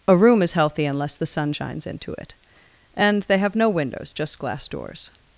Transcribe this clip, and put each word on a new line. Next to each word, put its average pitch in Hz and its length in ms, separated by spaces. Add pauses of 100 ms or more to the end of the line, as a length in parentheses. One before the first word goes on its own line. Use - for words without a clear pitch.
A 185 100
room 220 240
is 175 120
healthy 151 320
unless 143 300
the 165 100
sun 147 280
shines 139 340
into - 280
it; - 220 (600)
and 208 280
they 196 140
have 196 180
no 226 140
windows 147 440
just - 260
glass 127 300
doors. - 420 (280)